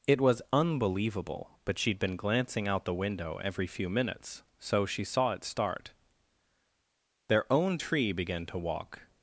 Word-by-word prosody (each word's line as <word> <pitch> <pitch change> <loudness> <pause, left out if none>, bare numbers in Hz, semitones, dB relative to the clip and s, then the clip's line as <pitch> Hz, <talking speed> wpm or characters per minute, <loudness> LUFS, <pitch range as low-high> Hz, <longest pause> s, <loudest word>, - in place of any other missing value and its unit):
It 140 -1 +7
was 125 -3 +5
unbelievable, 110 - 0
but - - -2
she'd 105 -4 +1
been 95 -2 0
glancing 110 +2 0
out 95 -1 0
the 90 - -1
window 90 -3 -3
every 95 -1 -2
few 90 +1 -4
minutes, 120 +4 -2 0.2
so 100 -1 +1
she 100 - -3
saw 125 +6 +2
it 95 - -6
start. - - -3 1.4
Their 110 +3 +4
own 175 +7 +4
tree 140 -9 +1
began 85 -1 -3
to - - -7
walk. 85 -2 -5
105 Hz, 155 wpm, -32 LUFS, 95-125 Hz, 1.4 s, It